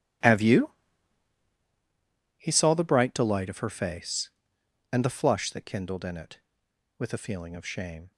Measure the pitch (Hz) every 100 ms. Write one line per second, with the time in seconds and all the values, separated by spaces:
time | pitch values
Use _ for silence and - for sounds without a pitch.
0 | _ _ 120 107 110 143 294 _ _ _
1 | _ _ _ _ _ _ _ _ _ _
2 | _ _ _ _ - - 156 160 170 135
3 | 123 - 113 101 95 - 110 - 92 85
4 | - - - _ _ _ _ _ _ 120
5 | 123 - 147 104 - - - 104 90 92
6 | 90 85 - - _ _ _ _ _ _
7 | 120 120 - 95 85 87 - - 90 82
8 | 90